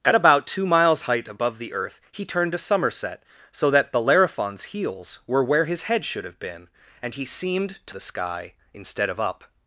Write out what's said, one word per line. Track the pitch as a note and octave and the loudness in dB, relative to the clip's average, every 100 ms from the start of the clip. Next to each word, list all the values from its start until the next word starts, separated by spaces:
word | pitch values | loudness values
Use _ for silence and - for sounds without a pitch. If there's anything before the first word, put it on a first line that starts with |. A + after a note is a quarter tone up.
At | - | 4
about | G#3 E3 C#3+ - | 6 8 6 2
two | - | -2
miles' | F#3+ E3 E3+ D#3 | 2 6 6 4
height | - A#2+ A2+ | 0 -2 -2
above | G#2 A#2+ A2 | -2 -2 -2
the | A#2 | -8
earth, | G2 F#2 - _ | -6 -6 -10 _
he | - | -12
turned | G3 F3 F3 | -6 -2 -2
a | E3+ | -4
somerset, | - G3 C3 - F#2+ F2 _ - - | 0 0 0 -4 -8 -10 _ -20 -20
so | - D3 | 0 4
that | C#3 - | 4 2
Bellerophon's | B2 A#2 E3 F#3 - G2+ G2+ | 0 4 4 4 0 -6 -6
heels | - G#3 E3 F#2+ F2 - - | -10 -6 -6 -6 -14 -16 -2
were | C3 | 0
where | B2+ D3 | 2 2
his | D#3 E3+ | 0 -4
head | - A#3 | -2 -2
should | - G#2+ | -2 -8
have | F2+ - | -8 -10
been, | F#2 E2+ F2 _ _ _ | -12 -12 -18 _ _ _
and | A#2+ | -10
he | C3+ | -8
seemed | C3 - F#3 F#3 G3 F#3+ | -8 -6 -4 -2 -4 -8
to | - | -14
the | F#2+ | -12
sky, | - - F2+ F2 F2+ _ _ | -10 -6 -4 -6 -10 _ _
instead | G2+ F#2+ - G2+ | -16 -12 -2 -2
of | F#2 | 0
up. | G#2 - - _ | -4 -4 -16 _